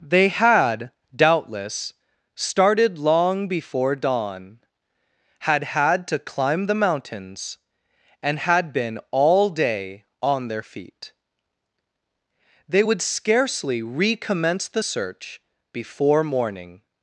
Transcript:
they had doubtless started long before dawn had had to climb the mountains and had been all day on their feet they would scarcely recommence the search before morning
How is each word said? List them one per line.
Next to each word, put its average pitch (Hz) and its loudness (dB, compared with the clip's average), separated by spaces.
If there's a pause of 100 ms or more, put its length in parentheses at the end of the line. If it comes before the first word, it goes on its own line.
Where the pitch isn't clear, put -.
they 180 4
had 139 2 (240)
doubtless 117 0 (400)
started 202 2
long 175 2
before 143 -2
dawn 110 -4 (800)
had 147 0
had 165 0
to 151 -2
climb 156 -2
the 208 0
mountains 131 -4 (680)
and 147 -2
had 175 0
been 117 -4 (120)
all 175 4
day 104 -4 (160)
on 131 0
their 110 -6
feet - -16 (1500)
they 190 4
would 220 2
scarcely 214 0
recommence 175 -2
the 220 -4
search - -8 (320)
before 143 0
morning 101 -4 (240)